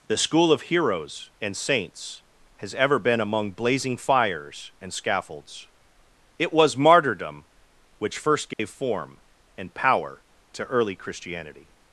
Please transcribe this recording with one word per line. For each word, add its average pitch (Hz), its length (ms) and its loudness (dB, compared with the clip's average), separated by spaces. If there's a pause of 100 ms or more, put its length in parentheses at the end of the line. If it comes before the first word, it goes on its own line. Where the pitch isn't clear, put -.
The 107 100 0
school 165 340 4
of - 120 2
heroes 104 760 -4
and 101 160 -6
saints - 680 -4 (340)
has 95 160 -12
ever 135 260 2
been 117 220 2
among 104 300 -2
blazing 123 460 -2
fires 95 840 -2
and 92 120 -12
scaffolds. - 760 -6 (720)
It 170 140 -2
was 156 240 4
martyrdom 120 680 4 (540)
which 107 200 -4
first 151 300 0
gave - 220 -6
form 87 520 -6 (360)
and 92 160 -12
power 82 520 0 (280)
to 113 120 -8
early 117 300 0
Christianity. 85 760 -12 (240)